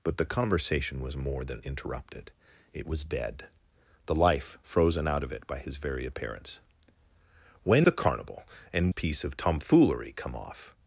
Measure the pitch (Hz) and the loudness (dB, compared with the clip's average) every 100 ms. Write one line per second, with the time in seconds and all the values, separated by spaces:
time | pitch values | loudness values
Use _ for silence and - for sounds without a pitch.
0 | - 80 80 - 120 87 - 76 - 67 | -2 -2 -2 0 2 0 2 -2 -2 -6
1 | 64 67 67 65 65 58 67 65 - 64 | -6 -4 -4 -4 -6 -8 -8 -8 -6 -10
2 | - 55 - _ _ _ _ 78 - 80 | -10 -18 -18 _ _ _ _ -12 -6 -4
3 | 78 67 57 - - _ _ _ _ _ | -2 -4 -4 -8 -18 _ _ _ _ _
4 | - 80 87 73 - - - - 82 82 | -2 4 4 4 -4 -18 -2 4 4 4
5 | 76 73 67 65 - - - 69 71 64 | 0 -2 -4 -10 -10 -10 -8 -8 -6 -4
6 | 64 - 60 55 - - _ _ - _ | -6 -8 -10 -10 -14 -18 _ _ -20 _
7 | _ _ _ _ - _ - 123 165 - | _ _ _ _ -20 _ 4 6 6 4
8 | - 55 - - - - - 87 90 - | 0 0 -8 -14 -16 -20 -4 0 0 2
9 | - 73 - - 87 78 - 165 117 62 | -2 -2 -4 -2 0 0 4 6 6 2
10 | 57 - 65 60 50 - - _ | -6 -10 -8 -8 -12 -16 -20 _